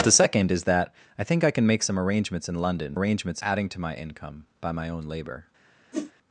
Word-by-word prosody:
The - - +5
second 95 -3 +8
is 90 -2 0
that 90 -1 +2 0.3
I - - 0
think 170 +9 +1
I 155 - +6
can 120 -5 +3
make 110 0 +4
some 95 -3 +1
arrangements 95 -2 -1
in 90 - -4
London 85 -4 -3
arrangements 95 -1 -1
adding 100 -1 0
to 90 - -11
my 80 -2 -5
income 75 -1 -13
by 85 - -4
my 80 0 -5
own 85 -2 -8
labor. 80 0 -10
90 Hz, 210 wpm, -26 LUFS, 80-100 Hz, 0.3 s, second